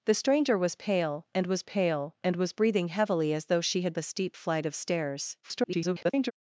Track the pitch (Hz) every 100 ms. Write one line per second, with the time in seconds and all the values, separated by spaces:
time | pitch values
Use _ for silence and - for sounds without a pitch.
0 | - 214 - 285 277 202 175 - - 190
1 | 160 147 - 190 180 185 - 202 180 151
2 | 143 _ 180 175 180 - 220 202 175 180
3 | 214 175 151 151 - 170 165 185 180 165
4 | 151 - 185 - - 160 147 - - 170
5 | 147 139 - - - - 240 180 170 175
6 | - 277 254 _